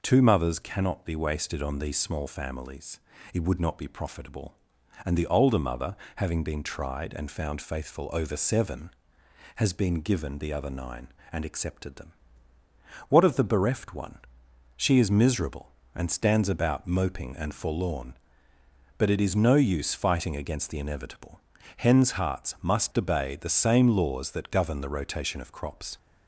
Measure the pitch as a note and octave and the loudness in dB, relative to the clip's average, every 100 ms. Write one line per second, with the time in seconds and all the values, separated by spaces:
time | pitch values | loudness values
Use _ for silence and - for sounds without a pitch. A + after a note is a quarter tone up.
0 | - B2+ B2 G2 E2+ E2 - - F#2+ E2 | 6 6 8 6 4 -2 -6 -2 -2 -4
1 | - D#2+ D#2 D2+ - D2+ D2 C#2+ D2+ C#2+ | -6 -4 -2 -2 -4 -4 -4 -4 -4 -4
2 | - D#2+ C#2 - C2+ C2 B1+ C#2 - - | -4 -6 -6 -8 -8 -8 -12 -14 -16 -20
3 | _ - - F2 E2 E2+ E2 - C#2+ - | _ -20 -8 -4 0 2 0 -2 -12 -8
4 | D2+ - C#2 C#2 C#2 _ _ _ _ - | -10 -10 -14 -14 -14 _ _ _ _ -10
5 | - E2+ E2 F2+ C3+ G#2 C2 B1 C2+ G2+ | 0 0 4 4 6 4 0 -4 -6 -8
6 | - - F#2 E2 D#2 D2+ D2+ - C2+ C2 | -16 -4 -2 -2 -2 -6 -6 -6 -6 -6
7 | D#2+ - D2 - D#2 D2 - D#2+ - - | -8 -8 -8 -6 -6 -6 -6 -8 -6 -8
8 | C#2 E2 D#2 D2 - A2 G#2+ B1 E2+ _ | -6 -4 -4 -4 -2 0 -2 -6 -12 _
9 | _ _ _ _ - - G#2+ F2 F#2 E2+ | _ _ _ _ -20 -2 -2 0 0 0
10 | D#2 F#2+ D2 C#2+ D2+ D2 C#2 C2 B1+ A#1+ | 0 -2 -2 -6 -6 -6 -6 -8 -10 -12
11 | B1+ _ - E2 D#2 - - - D2 C#2 | -16 _ -10 -8 -8 -6 -10 -10 -16 -16
12 | D#2+ _ _ - _ _ _ _ - - | -20 _ _ -20 _ _ _ _ -20 -20
13 | - D3+ F#3 - G#2 G#2 G#2 C3 - D#2 | 6 6 8 4 2 4 2 0 -8 -10
14 | - - - - _ _ _ - - C3 | -10 -14 -20 -20 _ _ _ -6 4 6
15 | G2+ G2+ B2 B2 D2+ - - _ _ - | 6 6 6 4 -4 -6 -18 _ _ -6
16 | F2 - G#2+ A2 G2 D#2+ E2 C#2 F#2 F2+ | -4 2 4 4 2 0 0 -2 -2 0
17 | F#2 - B1+ - D2+ - E2 D#2 F2+ C#2 | 0 -2 -10 -8 -8 -4 -4 -2 -4 -4
18 | B1+ - _ _ _ _ _ _ _ _ | -10 -16 _ _ _ _ _ _ _ _
19 | G2+ G2+ G2+ G2 A2+ C#3+ B2 E2+ C2 - | 2 4 2 4 6 6 4 2 -2 -2
20 | G2 E2+ F2 C#2+ C#2+ D2+ - D2+ C#2+ D2 | 0 0 0 -6 -4 -6 -6 -6 -6 -6
21 | D2 - - - _ _ - - A#2+ C3 | -8 -14 -20 -20 _ _ -20 0 6 6
22 | B2+ - E2 C2+ - - F2+ G#2+ - - | 6 0 -4 -4 -10 -6 -2 0 0 -2
23 | F2 D#2 C2+ C#2+ D#2+ - A#2 A#2+ B2 G#2 | 0 -2 -2 -6 -4 0 2 4 6 4
24 | D#2 C2 C#2 E2+ - F#2+ D#2+ D2 C#2 C#2+ | 0 -2 -6 -8 -2 -2 0 -4 -4 -6
25 | C#2 - C#2+ C#2 B1 - D#2 - - - | -6 -6 -6 -8 -12 -10 -10 -10 -16 -16
26 | _ _ | _ _